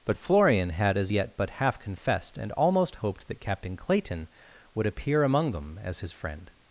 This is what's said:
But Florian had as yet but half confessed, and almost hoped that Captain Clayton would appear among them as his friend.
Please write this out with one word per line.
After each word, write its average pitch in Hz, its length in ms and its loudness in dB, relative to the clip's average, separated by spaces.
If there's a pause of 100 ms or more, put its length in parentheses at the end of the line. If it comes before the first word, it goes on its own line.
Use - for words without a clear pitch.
But 107 120 0
Florian 135 540 4
had 98 260 2
as 98 160 0
yet 101 260 0
but 101 140 0
half 135 280 0
confessed, - 580 -4
and 107 160 -6
almost 180 440 2
hoped - 300 -4
that - 140 -8
Captain 95 340 -4
Clayton 90 540 -2 (460)
would 110 120 0
appear 147 360 0
among 135 300 2
them 76 300 -8
as 92 180 -6
his 85 120 -8
friend. 76 380 -10 (200)